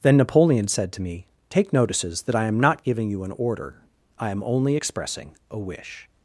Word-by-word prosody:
Then 140 0 +7
Napoleon 135 -4 +5
said 100 -2 -1
to 100 - -9
me, 90 +1 -9 0.2
"Take 195 -2 +1
notices 90 -9 +1
that 125 - -2
I 110 0 +1
am 110 +1 0
not 145 +3 +4
giving 115 -4 -1
you 95 -2 -5
an 95 - -8
order; 120 -1 -5 0.4
I 115 -2 -4
am 100 0 -6
only 130 +4 +1
expressing 80 - -5
a 110 - -10
wish. 95 -4 -11
110 Hz, 200 wpm, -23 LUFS, 100-135 Hz, 0.4 s, Then